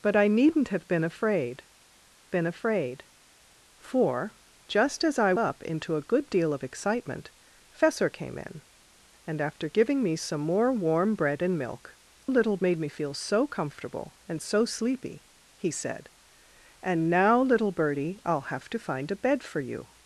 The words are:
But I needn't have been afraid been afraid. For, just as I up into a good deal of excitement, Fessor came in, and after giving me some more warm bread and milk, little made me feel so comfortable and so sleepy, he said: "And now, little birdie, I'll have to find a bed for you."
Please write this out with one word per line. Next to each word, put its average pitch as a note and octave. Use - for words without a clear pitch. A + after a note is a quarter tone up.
But G#3
I G#3
needn't C4
have F#3+
been E3+
afraid E3
been F3
afraid. E3+
For, F3+
just B3
as D#4
I G3+
up G3+
into D#3+
a D3+
good C#4+
deal E3
of C3+
excitement, G3+
Fessor C4
came -
in, -
and D#3
after D3+
giving B3+
me E3
some D#3
more F#3+
warm F#3
bread D3
and F3+
milk, B2
little A3+
made F3+
me D3+
feel C#3+
so A3
comfortable -
and E3
so G#3+
sleepy, -
he F3+
said: -
"And E3
now, G3
little A#3
birdie, D#3
I'll D3+
have C3
to A3+
find C#3
a G3
bed C4
for -
you." B2